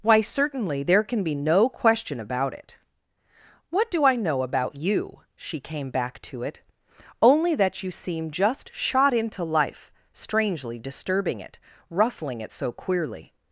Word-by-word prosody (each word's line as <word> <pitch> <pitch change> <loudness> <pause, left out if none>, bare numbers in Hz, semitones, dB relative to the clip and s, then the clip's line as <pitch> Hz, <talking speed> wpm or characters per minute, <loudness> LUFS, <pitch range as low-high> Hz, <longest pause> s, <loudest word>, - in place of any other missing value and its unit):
Why 220 0 +6
certainly 225 - 0
there 190 +7 +5
can 220 -2 -2
be 160 -4 -2
no 160 - +4
question 225 - +1
about 125 +5 -3
it. 290 - -15 0.9
What 435 +6 0
do 335 -4 +1
I 265 -2 +7
know 160 - -1
about 130 +1 -2
you?" 180 +9 -2
she 155 - -6
came 145 -1 -7
back 125 0 -3
to 125 -4 -7
it. - - -6 0.6
"Only 310 +8 +6
that 195 -2 0
you 185 - -3
seem 165 -3 -2
just 200 - 0
shot 270 0 +3
into 225 -6 -1
life, 155 -2 -1 0.2
strangely 175 - -1
disturbing 180 - -1
it, - - -14 0.3
ruffling 165 - -1
it 110 - -7
so 120 - -1
queerly. 170 - -4
185 Hz, 155 wpm, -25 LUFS, 140-225 Hz, 0.9 s, I